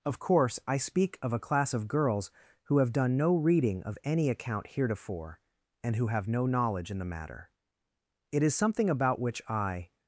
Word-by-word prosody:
Of 145 -4 -3
course, 140 - +3
I 130 +1 +1
speak 185 +7 0
of 130 - -3
a 120 - -1
class 140 +4 +1
of 110 -4 -2
girls 115 -9 0 0.3
who 145 - +3
have 125 -4 +2
done 130 -2 +2
no 165 +5 +4
reading 155 - +2
of 105 0 -8
any 155 0 +1
account 115 -3 -4
heretofore, 100 - -4 0.4
and 115 -2 -2
who 120 0 +1
have 110 -2 -2
no 120 +2 0
knowledge 115 -9 0
in 100 -2 -6
the 90 - -6
matter." 80 -6 -10 0.8
"It 145 - +1
is 155 -3 +4
something 215 +1 +2
about 130 -4 +2
which 120 -1 -3
I 95 -5 -3
125 Hz, 190 wpm, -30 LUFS, 105-145 Hz, 0.8 s, no